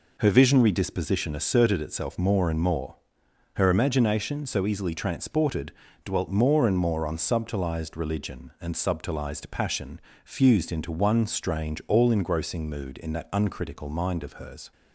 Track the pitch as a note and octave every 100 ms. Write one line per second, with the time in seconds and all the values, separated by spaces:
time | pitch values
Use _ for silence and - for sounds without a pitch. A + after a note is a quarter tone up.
0 | _ _ G#2 G2+ C3 C3+ A#2 F#2 F2+ -
1 | E2 F#2+ F2 D2 - A#2+ A#2 F#2 D2+ -
2 | D2+ - F2+ G2+ F2 D#2+ F2 D2+ C2 -
3 | _ _ _ _ _ - F#2+ F#2 C3+ C3+
4 | A2+ G#2+ - D3 D3 G2+ G2 G2+ F#2 E2
5 | G2 E2+ - D#3 D3+ D#2 D2 - - _
6 | - F#2+ F#2 G2 B2+ D3+ A#2 F#2 F2 D#2+
7 | D#2 E2 - A#2 A2+ G#2 F2 E2 D#2+ D#2+
8 | D#2 D#2 - C2 C2+ _ E2+ - - E2
9 | - D#2 D2 D2 - - G2+ - C#2 -
10 | - - - - C3+ G#2 E2+ D#2+ D#2 E2
11 | G2+ A2+ A2 - - D#2+ D#2 D#2 - A2
12 | B2 A2 F2+ E2 D#2 E2+ D#2 D2 C2+ C2+
13 | D#2+ D#2+ - G2+ G#2 - E2+ D2 D2 D#2
14 | F2+ F2 D2 - - C2 - _ _